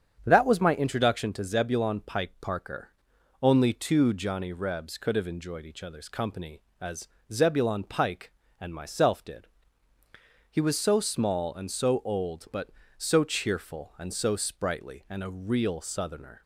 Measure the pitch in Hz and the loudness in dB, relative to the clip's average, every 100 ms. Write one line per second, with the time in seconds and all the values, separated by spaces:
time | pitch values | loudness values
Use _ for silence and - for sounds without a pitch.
0 | _ _ - 180 254 196 185 147 135 127 | _ _ 6 6 8 4 4 2 0 4
1 | 120 - 110 95 95 113 117 120 113 104 | 2 2 -4 -4 -2 0 2 2 0 -2
2 | - 104 92 _ - 90 - 71 - _ | -4 -4 -6 _ -6 -6 -6 -12 -14 _
3 | _ _ _ _ 131 135 123 110 - 156 | _ _ _ _ 4 6 4 0 2 4
4 | 131 98 98 95 90 87 95 85 80 - | 4 2 -2 -4 -6 -4 -4 -4 -8 -6
5 | - 110 87 87 90 85 80 - 90 76 | -2 -2 -2 -8 -8 -10 -12 -14 -14 -14
6 | - - 113 92 80 78 _ _ 90 85 | -12 -6 -6 -6 -12 -14 _ _ -10 -10
7 | - _ _ 110 165 147 117 104 95 - | -14 _ _ 2 2 4 0 -2 -6 -2
8 | 120 87 - _ _ _ 90 80 73 - | -2 -2 -16 _ _ _ -10 -10 -12 2
9 | 143 98 - 60 _ _ _ _ _ _ | 2 2 -8 -16 _ _ _ _ _ _
10 | _ - _ _ _ 160 156 147 - 208 | _ -20 _ _ _ 0 0 2 2 2
11 | - - 107 90 85 - 95 - 127 127 | 2 0 0 0 -2 -6 -8 0 2 2
12 | - 101 90 80 - 101 - - - _ | 0 -2 -4 -6 -8 -8 -8 -16 -20 _
13 | - 160 151 - - 90 - 80 71 - | 2 2 4 -2 -2 -2 -4 -14 -14 -10
14 | 90 - 113 104 - - 95 85 65 67 | -8 -2 0 0 -4 -2 -2 -2 -8 -16
15 | _ 95 95 92 95 123 110 82 - - | _ -8 -8 -8 -2 0 0 -2 -6 -6
16 | 87 78 - 60 | -6 -8 -16 -20